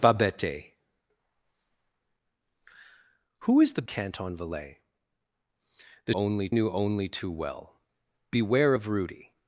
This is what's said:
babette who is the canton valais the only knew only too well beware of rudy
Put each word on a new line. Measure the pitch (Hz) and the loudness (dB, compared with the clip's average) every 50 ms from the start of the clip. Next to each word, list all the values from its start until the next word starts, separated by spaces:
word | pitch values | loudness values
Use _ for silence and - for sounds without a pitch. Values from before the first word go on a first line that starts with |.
babette | - 113 117 107 110 98 - - - 82 71 73 - - _ _ _ _ _ _ _ _ _ _ _ _ _ _ _ _ _ _ _ _ _ _ _ _ _ _ _ _ _ _ _ _ _ _ _ _ _ _ _ - - - - - - _ _ _ _ _ _ _ _ _ | 8 6 6 6 2 0 0 -2 -4 -4 -6 -8 -14 -18 _ _ _ _ _ _ _ _ _ _ _ _ _ _ _ _ _ _ _ _ _ _ _ _ _ _ _ _ _ _ _ _ _ _ _ _ _ _ _ -20 -20 -20 -20 -20 -20 _ _ _ _ _ _ _ _ _
who | - - 247 294 | 0 4 6 6
is | 320 285 - | 6 4 2
the | - 120 | -4 -8
canton | - - - 101 98 92 - 98 90 90 | -4 -6 -4 -4 -4 -6 -6 -6 -6 -6
valais | 82 87 82 82 76 73 69 69 _ _ _ _ _ _ _ _ _ _ _ _ _ _ _ _ _ _ _ _ _ - - - _ _ | -6 -6 -6 -6 -8 -8 -12 -18 _ _ _ _ _ _ _ _ _ _ _ _ _ _ _ _ _ _ _ _ _ -20 -20 -20 _ _
the | - | -4
only | - 98 101 101 104 101 98 92 | -2 0 0 0 0 -2 -2 0
knew | 113 117 110 107 | 0 0 0 0
only | - 95 104 104 104 101 98 92 | 0 -2 -2 0 -2 -2 -4 -4
too | - - - 95 | -6 -8 -8 -8
well | 85 80 78 71 65 - - - _ _ _ _ _ _ _ _ _ _ _ _ | -6 -6 -6 -8 -8 -10 -16 -20 _ _ _ _ _ _ _ _ _ _ _ _
beware | - 120 110 98 120 135 147 143 | 0 0 0 2 2 2 4 4
of | 135 120 104 | 2 0 -2
rudy | 107 104 101 92 80 - - - _ _ _ _ | -2 -2 -2 -2 -4 -8 -16 -20 _ _ _ _